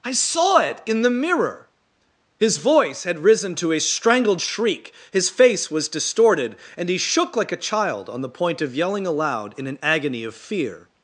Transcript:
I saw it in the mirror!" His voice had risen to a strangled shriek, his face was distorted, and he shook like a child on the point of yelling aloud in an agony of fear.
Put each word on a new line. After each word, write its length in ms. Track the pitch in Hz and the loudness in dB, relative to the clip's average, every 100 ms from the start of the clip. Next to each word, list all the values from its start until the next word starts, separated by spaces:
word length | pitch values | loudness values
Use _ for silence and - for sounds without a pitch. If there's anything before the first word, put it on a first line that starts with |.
I 100 | 247 | -4
saw 440 | 262 - 330 370 381 | -2 0 2 4 4
it 240 | 147 - - | 4 -2 -2
in 160 | 220 | 2
the 80 | 240 | 2
mirror!" 560 | 247 320 339 151 92 - _ _ _ _ _ _ _ | 2 0 0 0 -4 -18 _ _ _ _ _ _ _
His 180 | 220 147 | 0 2
voice 460 | 190 311 180 131 | 4 4 2 -4
had 160 | 175 165 | -6 0
risen 340 | 175 220 190 170 | 2 2 0 -4
to 140 | 170 | -2
a 80 | 156 | -2
strangled 640 | - - 226 247 220 180 | -2 0 2 2 2 0
shriek, 540 | - - 226 151 - - - | -4 -2 -2 -2 -10 -20 -4
his 160 | 196 180 | -2 -2
face 420 | - 247 - - | 4 4 4 -2
was 200 | 156 151 | -4 -4
distorted, 680 | 156 - - 226 170 117 104 - - | -6 -4 4 4 4 0 -8 -18 -8
and 100 | 175 | -4
he 80 | 180 | -2
shook 400 | - 330 349 233 | 0 0 0 -2
like 160 | 185 | -4
a 100 | 175 | -4
child 460 | - 214 196 107 92 | -4 -2 -2 -4 -8
on 140 | 120 | -10
the 100 | 131 | -10
point 300 | - 175 165 | -2 -2 -2
of 120 | 147 | -4
yelling 320 | 127 175 202 185 | -2 -2 -2 -2
aloud 480 | 151 156 120 104 107 | -2 -2 -4 -8 -10
in 80 | 135 | -10
an 120 | - | -4
agony 420 | 151 160 143 120 | 0 0 0 -4
of 100 | 113 | -8
fear. 540 | - - 208 123 82 87 _ | -12 -6 -4 -4 -6 -20 _